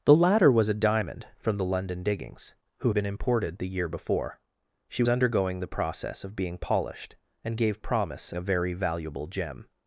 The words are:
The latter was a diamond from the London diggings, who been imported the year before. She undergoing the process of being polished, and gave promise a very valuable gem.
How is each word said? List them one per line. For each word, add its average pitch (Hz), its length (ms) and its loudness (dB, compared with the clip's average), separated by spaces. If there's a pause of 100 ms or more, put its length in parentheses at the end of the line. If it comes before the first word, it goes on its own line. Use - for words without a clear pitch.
The 147 100 10
latter 175 360 6
was 113 160 4
a 107 60 0
diamond 107 540 0 (100)
from 104 200 -2
the 98 80 0
London 92 380 -2
diggings, 95 500 -6 (260)
who 113 140 2
been 101 120 0
imported 101 540 -2
the 95 100 -4
year 92 180 -2
before. 78 520 -4 (500)
She - 180 -2
undergoing 117 520 0
the 90 80 -4
process - 560 -4
of 98 120 -10
being 87 220 -4
polished, - 580 -4 (280)
and 113 140 -4
gave 110 240 0
promise 92 540 -2
a 90 40 -2
very 90 340 0
valuable 82 520 -4
gem. 78 420 -8 (180)